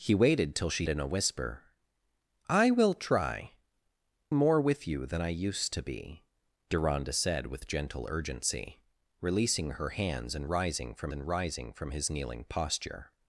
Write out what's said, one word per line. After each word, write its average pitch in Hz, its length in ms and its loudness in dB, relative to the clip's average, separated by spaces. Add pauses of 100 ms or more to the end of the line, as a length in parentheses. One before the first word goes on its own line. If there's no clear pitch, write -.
He 107 120 6
waited 113 400 4
till 82 160 0
she 85 160 0
in 73 120 2
a 69 80 -2
whisper, 67 560 -2 (840)
"I 214 220 6
will 226 240 6
try." 87 600 0 (800)
"more 151 280 6
with 143 280 0
you 69 180 -2
than 82 160 -2
I 85 60 0
used 87 460 -2
to 71 100 -4
be," - 400 -10 (440)
Deronda 73 440 2
said 76 340 0
with - 220 -8
gentle 71 420 -4
urgency, 67 720 -4 (380)
releasing 90 500 2
her 71 200 -4
hands 69 440 -4
and 73 160 -4
rising 87 460 -2
from 69 180 -6
and 71 160 -6
rising 85 460 -4
from 76 180 -8
his 71 180 -4
kneeling 60 360 -4
posture. - 680 -6 (180)